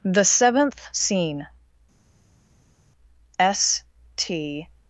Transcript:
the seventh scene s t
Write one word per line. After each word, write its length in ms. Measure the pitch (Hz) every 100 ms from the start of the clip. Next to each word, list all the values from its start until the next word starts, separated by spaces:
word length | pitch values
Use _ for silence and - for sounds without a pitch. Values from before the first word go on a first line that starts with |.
the 220 | 196 190
seventh 560 | 190 - 247 247 285 - -
scene 540 | - - 190 165 147 - - _ _ _ _ _ _ _ _ _ _ _ _ _ _ _ _ _ -
s 460 | 185 202 - - - _ - -
t 520 | - 170 151 147 170 _